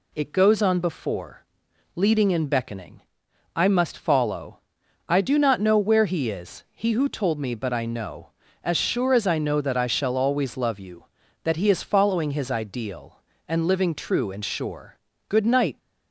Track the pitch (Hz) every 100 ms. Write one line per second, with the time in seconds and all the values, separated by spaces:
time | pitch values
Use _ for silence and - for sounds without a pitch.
0 | _ - 147 - 196 214 202 180 165 -
1 | 151 104 85 - _ _ _ _ _ -
2 | 208 220 202 170 147 135 - 98 85 104
3 | _ _ _ _ _ - 190 185 170 -
4 | - 135 117 92 80 - _ _ _ _
5 | - 180 190 294 285 220 214 214 196 220
6 | 202 170 120 95 87 - _ _ 233 226
7 | 277 - 190 147 135 113 131 120 117 117
8 | 95 76 - _ _ _ - 170 - 240
9 | 254 247 196 160 147 147 143 123 123 -
10 | 131 127 135 143 135 131 120 101 95 85
11 | _ _ _ _ 156 160 208 190 - 202
12 | 202 185 151 143 127 117 107 123 110 82
13 | 69 _ _ _ - 165 165 180 180 156
14 | - 180 107 98 101 - 120 80 - _
15 | _ _ _ 214 208 254 180 - _ _
16 | _